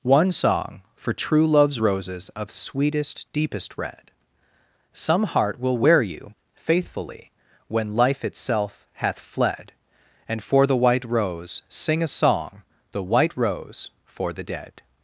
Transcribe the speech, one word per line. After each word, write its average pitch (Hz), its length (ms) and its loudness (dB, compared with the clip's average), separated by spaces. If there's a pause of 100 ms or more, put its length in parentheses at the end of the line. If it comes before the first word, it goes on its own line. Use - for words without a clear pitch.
One 147 280 6
song 95 500 -2 (140)
for - 180 -4
true 156 320 2
love's 147 340 4
roses 95 520 0
of 107 200 -8
sweetest 147 840 -4
deepest 151 420 -4
red, - 360 -10 (840)
Some 190 300 0
heart 113 360 0
will 127 160 0
wear 143 260 6
you 87 300 -8 (220)
faithfully - 800 -4 (360)
when 107 280 -2
life 127 280 2
itself 104 680 -4
hath - 260 -4
fled, - 540 -4 (520)
And 113 160 -4
for 135 240 4
the 135 100 2
white 123 280 2
rose 98 640 -4
sing - 340 -2
a 160 60 -2
song 98 540 0 (300)
the 101 100 -4
white 120 340 0
rose 98 540 -4 (160)
for - 260 -6
the 87 120 -10
dead. 87 380 -10 (220)